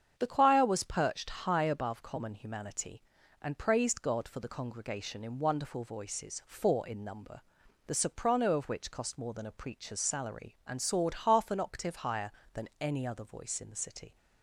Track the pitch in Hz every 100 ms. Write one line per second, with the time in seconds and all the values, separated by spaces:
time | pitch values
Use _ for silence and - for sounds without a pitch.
0 | _ _ 247 - 269 277 247 185 - -
1 | 147 - - - - 170 156 147 123 117
2 | - 131 110 104 110 110 101 - - 95
3 | _ _ _ _ 143 143 - 220 240 -
4 | 147 117 - 127 117 - 123 117 113 104
5 | - 104 113 127 151 151 143 127 117 110
6 | 104 - 101 - _ - 208 127 - 107
7 | 104 104 101 - _ _ - _ - 151
8 | 160 - 233 247 226 151 135 113 - -
9 | 120 - 117 110 110 - 139 110 - 101
10 | - 143 120 110 - _ - 165 - 185
11 | 165 - - 220 - 196 - - 127 -
12 | 127 113 104 - - - 110 _ 147 143
13 | 123 117 107 - - - 104 110 - -
14 | - _ _ _